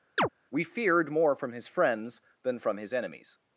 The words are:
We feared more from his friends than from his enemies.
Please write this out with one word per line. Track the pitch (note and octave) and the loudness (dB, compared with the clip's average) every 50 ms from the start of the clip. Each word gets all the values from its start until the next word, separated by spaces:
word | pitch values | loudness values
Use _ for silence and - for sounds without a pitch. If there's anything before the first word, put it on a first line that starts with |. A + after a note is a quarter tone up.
| _ _ _ - - - _ _ _ _ | _ _ _ -2 -2 -2 _ _ _ _
We | A#2+ D3+ E3+ | -4 -4 -4
feared | - - A#3 A#3 F#3 E3+ E3+ E3 C#3+ | -4 -4 0 2 4 4 4 2 2
more | D3+ D#3+ E3 D3+ C3+ | 2 4 4 4 4
from | - C#3+ B2 | 2 -4 -8
his | A#2+ A#2+ A2 - | -8 -10 -12 -6
friends | - F3+ E3+ C#3 A2+ G#2+ A2 A#2+ - - _ _ _ _ | 0 2 2 2 2 0 -4 -10 -12 -14 _ _ _ _
than | _ B2+ B2 A2+ | _ -4 -4 -2
from | - A#2 G2+ G2+ | -2 -4 -2 -2
his | G#2+ G2 B2+ | -6 -4 -4
enemies. | B2 G#2+ F2 C#2+ A#1+ A1+ - - _ _ _ _ | -4 -4 -6 -10 -14 -20 -20 -20 _ _ _ _